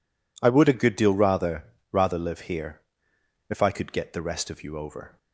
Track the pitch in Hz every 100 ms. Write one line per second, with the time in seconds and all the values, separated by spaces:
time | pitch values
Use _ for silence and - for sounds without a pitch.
0 | _ _ _ - 123 131 151 123 120 101
1 | 104 98 101 92 87 78 - _ _ 98
2 | 92 87 85 78 - 85 76 78 _ _
3 | _ _ _ _ _ 107 101 - 95 -
4 | 80 90 82 82 - 76 73 76 76 -
5 | 50 _ _